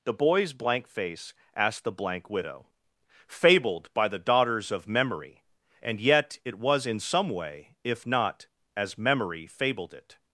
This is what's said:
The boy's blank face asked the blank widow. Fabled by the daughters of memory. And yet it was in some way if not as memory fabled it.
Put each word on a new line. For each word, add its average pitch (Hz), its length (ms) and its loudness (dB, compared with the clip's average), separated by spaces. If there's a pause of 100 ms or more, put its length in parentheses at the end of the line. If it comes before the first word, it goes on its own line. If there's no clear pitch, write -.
The 120 100 -2
boy's 160 400 2
blank 120 340 0
face 90 460 -8 (220)
asked 107 280 0
the 113 80 -2
blank 92 400 -6
widow. 82 360 -4 (640)
Fabled 123 640 4
by 107 140 2
the 98 100 -4
daughters 120 540 2
of 95 160 -6
memory. 107 560 -4 (380)
And 110 180 -6
yet 143 440 4
it 110 140 -8
was 131 280 0
in 110 140 -2
some 180 300 -2
way 76 540 -8
if 120 220 -4
not 120 400 -2 (300)
as 101 220 -6
memory 107 480 0
fabled 104 480 -6
it. - 220 -20 (180)